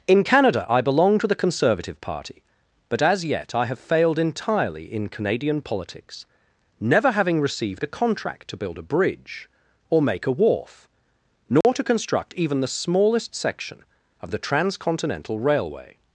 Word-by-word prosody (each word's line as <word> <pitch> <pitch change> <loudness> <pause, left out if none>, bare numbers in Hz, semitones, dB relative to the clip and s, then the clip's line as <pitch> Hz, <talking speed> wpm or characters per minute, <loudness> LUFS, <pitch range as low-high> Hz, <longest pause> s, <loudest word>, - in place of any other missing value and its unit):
In 195 +1 +7
Canada 255 +3 +5
I 125 +2 +4
belong 170 +10 +4
to 225 - +1
the 200 -2 -1
Conservative 180 -3 0
party, - - -10 0.5
but - - -1
as 190 -4 +3
yet 150 - -4
I 120 +1 +2
have 125 0 -6
failed 165 +1 +2
entirely 160 - -2
in 105 -2 -5
Canadian 120 +9 -2
politics, - - -9 0.5
never 270 -2 +4
having 180 -7 +2
received 115 -8 -3
a 150 - -5
contract 235 -4 -3
to - - -10
build 85 - -7
a 80 - -15
bridge, 65 - -2 0.4
or 160 -2 +4
make 140 - -1
a 130 - +2
wharf, 210 - 0 0.6
nor 240 - +5
to 265 +2 -4
construct 225 -3 -1
even 155 -6 -1
the 130 - -2
smallest 210 +6 +1
section - - -5 0.4
of - - -13
the - - -4
Transcontinental 165 - -2
Railway. 145 +3 -2
160 Hz, 155 wpm, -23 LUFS, 130-200 Hz, 0.6 s, In